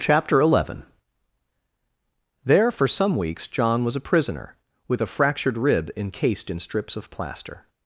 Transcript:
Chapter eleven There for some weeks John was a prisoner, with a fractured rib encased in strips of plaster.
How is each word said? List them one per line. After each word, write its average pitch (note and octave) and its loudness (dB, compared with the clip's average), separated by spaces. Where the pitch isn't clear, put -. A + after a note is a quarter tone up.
Chapter D3+ 2
eleven F#2 2
There F#3+ 4
for C3+ 0
some G3 0
weeks E2+ -4
John A#2+ 0
was A#2+ -2
a C3 -4
prisoner, - -2
with B2 0
a A2+ 2
fractured C#3 0
rib A2+ 0
encased G2+ -2
in F2 -6
strips - -6
of - -10
plaster. - -10